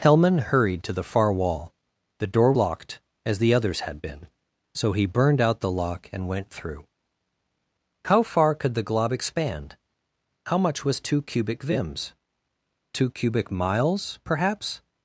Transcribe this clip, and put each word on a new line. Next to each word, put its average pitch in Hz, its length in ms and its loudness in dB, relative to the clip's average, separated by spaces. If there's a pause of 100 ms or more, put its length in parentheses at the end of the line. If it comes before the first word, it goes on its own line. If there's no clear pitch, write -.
Hellman 165 380 6
hurried 107 440 0
to 98 100 -6
the 90 100 -4
far 107 280 2
wall. 87 420 -2 (440)
The - 80 -4
door 113 300 4
locked, 92 460 -2 (240)
as 107 120 0
the 117 160 4
others 107 280 0
had 76 200 -10
been, 78 280 -12 (480)
so 107 180 0
he 101 140 2
burned 127 340 2
out 113 200 2
the 95 100 0
lock 87 420 -4
and 95 160 -6
went 95 220 -4
through. 76 340 -10 (1200)
How 214 180 4
far 156 300 2
could 135 220 -2
the 110 80 -2
glob 113 280 0
expand? 107 680 -6 (680)
How 175 140 0
much 175 260 0
was 139 160 0
two 147 220 -2
cubic 117 400 -4
vims? 82 500 -4 (800)
Two 131 160 0
cubic 117 420 -2
miles, 107 720 -2
perhaps? 180 600 -4 (220)